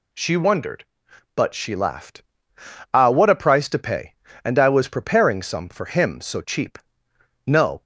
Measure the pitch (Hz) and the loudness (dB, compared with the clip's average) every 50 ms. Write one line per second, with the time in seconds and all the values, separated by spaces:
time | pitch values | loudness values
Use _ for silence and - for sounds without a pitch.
0 | _ _ _ - - - 165 175 165 196 208 165 - 71 55 _ - _ _ _ | _ _ _ -10 -4 -4 -2 0 2 0 0 0 -4 -8 -12 _ -20 _ _ _
1 | _ _ - - _ _ _ - 117 - - - - - 104 92 98 85 65 73 | _ _ -20 -20 _ _ _ -2 -2 -2 -2 -10 -8 -8 -4 -4 -4 -4 -4 -8
2 | - - _ - _ _ _ _ _ _ _ - - - - - - _ - 127 | -18 -20 _ -20 _ _ _ _ _ _ _ -20 -20 -20 -20 -20 -10 _ 2 4
3 | 131 120 123 147 202 214 190 - - 156 135 143 143 - - 147 - 117 101 69 | 4 4 6 4 4 4 4 2 4 2 2 2 2 -2 -6 -6 -4 -4 -6 -6
4 | - - _ _ _ _ - - _ 120 127 135 135 135 139 135 127 - - 131 | -8 -14 _ _ _ _ -20 -8 _ 0 2 4 4 4 4 2 0 0 -6 -10
5 | - - - 226 220 143 101 95 92 - - 85 87 92 - - 90 - - 175 | -6 0 2 2 2 2 0 -2 -8 -8 -8 -10 -10 -12 -12 -12 -12 -4 0 0
6 | 170 104 71 - - - - - - - - - 127 - _ - _ _ _ _ | 0 0 -2 -10 -12 -10 -10 -8 -8 -6 -6 -6 -6 -6 _ -20 _ _ _ _
7 | _ _ _ _ _ _ _ _ _ - 143 160 143 82 69 - _ | _ _ _ _ _ _ _ _ _ 0 2 2 2 0 -4 -10 _